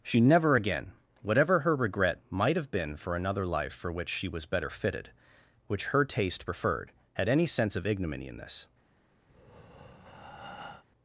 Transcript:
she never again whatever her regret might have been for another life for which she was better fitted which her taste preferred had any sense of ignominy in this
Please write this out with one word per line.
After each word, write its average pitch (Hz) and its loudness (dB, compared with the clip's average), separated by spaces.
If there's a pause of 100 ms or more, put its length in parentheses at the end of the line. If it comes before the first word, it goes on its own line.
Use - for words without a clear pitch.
she - 2
never 151 8
again 95 0 (300)
whatever 147 4
her 160 2
regret 98 0
might 110 2
have 156 -4
been 78 -2
for 87 -4
another 98 -2
life 76 -2
for - -8
which 85 -6
she - -4
was 80 -8
better 80 -4
fitted - -4 (560)
which 101 -4
her 139 2
taste 101 -2
preferred 80 -4 (220)
had 95 0
any 147 4
sense 110 0
of 90 -4
ignominy 80 -2
in 58 -12
this - -8 (2250)